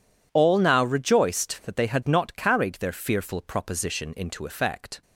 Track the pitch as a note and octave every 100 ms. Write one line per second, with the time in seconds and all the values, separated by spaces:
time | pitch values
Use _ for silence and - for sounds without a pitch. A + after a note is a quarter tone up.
0 | _ _ _ D#3 D#3+ F#3+ F3+ C3 B2 C#3
1 | C3 A#3 G2+ - - - - - A#2 C#3
2 | C3+ E3 - - G3+ A#3+ G#2 - F#2 -
3 | - G#2 - F2+ - G#2 - F2 E2+ -
4 | D#2 D#2+ F2 - D2 - A#2+ - - -
5 | _